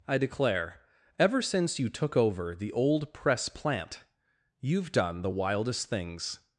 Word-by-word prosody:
I 135 Hz, -, +3 dB
declare, 125 Hz, -10 st, 0 dB, 0.4 s
ever 265 Hz, +7 st, +5 dB
since 180 Hz, -9 st, +1 dB
you 125 Hz, -4 st, 0 dB
took 150 Hz, +4 st, -2 dB
over 90 Hz, -7 st, +2 dB
the 105 Hz, +4 st, -6 dB
old 145 Hz, +4 st, +2 dB
Press -, -, +1 dB
plant, -, -, -4 dB, 0.6 s
you've 170 Hz, +5 st, -1 dB
done 85 Hz, -1 st, +1 dB
the 95 Hz, -, -1 dB
wildest 100 Hz, +5 st, -1 dB
things." 85 Hz, -7 st, -5 dB
120 Hz, 145 wpm, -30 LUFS, 95-145 Hz, 0.6 s, ever